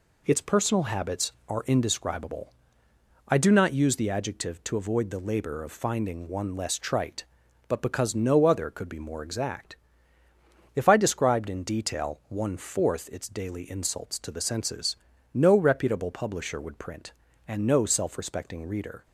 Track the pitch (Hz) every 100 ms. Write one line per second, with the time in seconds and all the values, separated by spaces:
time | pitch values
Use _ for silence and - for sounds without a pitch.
0 | _ _ - 147 - 202 - 202 127 104
1 | 87 90 - _ - 107 - 131 117 -
2 | 90 82 78 76 - _ _ _ _ _
3 | _ _ - 139 190 202 190 139 143 127
4 | 107 98 104 95 90 85 - 110 98 117
5 | 104 98 95 110 80 76 78 - 117 117
6 | 104 85 87 95 101 92 90 - - 117
7 | 80 - - _ _ _ _ 120 123 -
8 | 117 110 120 147 160 160 78 - 87 82
9 | 78 80 78 90 135 - - - _ _
10 | _ _ _ _ _ _ _ - 151 214
11 | 202 - 131 117 104 92 90 110 110 78
12 | 73 73 _ 98 107 90 - - 160 82
13 | - 92 - - 92 87 90 95 92 -
14 | - - - 82 - 113 - - - -
15 | _ _ _ 120 170 202 151 131 127 101
16 | 90 - 113 92 - 78 76 73 - 80
17 | - _ _ _ - 107 107 143 104 -
18 | 87 - - - - 85 82 104 - -
19 | _